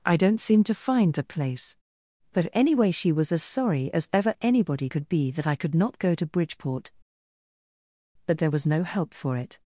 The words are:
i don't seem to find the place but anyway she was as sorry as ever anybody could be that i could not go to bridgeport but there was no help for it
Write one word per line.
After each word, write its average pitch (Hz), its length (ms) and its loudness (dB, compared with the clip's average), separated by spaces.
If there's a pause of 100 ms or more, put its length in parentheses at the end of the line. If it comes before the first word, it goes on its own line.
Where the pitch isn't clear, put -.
i 175 120 4
don't 196 240 2
seem 214 240 4
to 220 100 -2
find 220 400 0
the 139 100 -2
place 131 520 -6 (560)
but 170 200 0
anyway 247 380 2
she 170 220 0
was 156 200 0
as 165 100 0
sorry 165 520 -2
as - 180 -2
ever 202 300 0
anybody 170 480 0
could 147 200 -4
be 143 240 0
that 151 140 -6
i 147 100 0
could 156 200 -4
not 190 220 0
go 175 180 0
to 170 100 -4
bridgeport 147 680 -4 (1300)
but 165 120 0
there 156 120 2
was 151 160 0
no 156 160 2
help 180 320 -4
for 131 220 -4
it - 240 -10 (180)